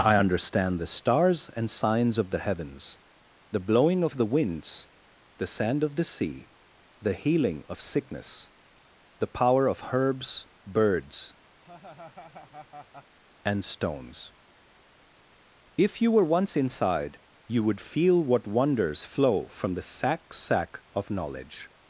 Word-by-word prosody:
I 110 -1 +7
understand 90 -1 +2
the 85 - -5
stars 160 - +3
and 115 -1 -2
signs 115 +2 +2
of 100 -5 0
the - - -1
heavens, 80 -9 -5 0.5
the - - 0
blowing 125 - +4
of 160 -3 0
the 120 -3 +2
winds, 105 - -1 0.5
the - - -3
sand 140 +8 -1
of 150 -2 -1
the 170 - +1
sea, 65 - -4 0.5
the - - 0
healing 150 - 0
of - - -10
sickness, - - -4 0.7
the - - -1
power 130 +2 +4
of - - -2
herbs, 130 0 -1 0.2
birds, 105 +1 0 2.1
and 100 -1 0
stones. 60 -1 -4 1.4
If 210 +3 +2
you 230 - +5
were 190 -8 +5
once 190 +1 +2
inside, 135 -3 0 0.3
you 115 -1 +1
would 105 -3 0
feel 175 +2 +4
what 125 -6 +2
wonders 120 - +1
flow - - +2
from 90 - -5
the 90 - -5
Sack - - 0
Sack - - -2
of 100 0 -4
Knowledge.' 75 -11 -7
115 Hz, 130 wpm, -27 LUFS, 95-145 Hz, 2.1 s, I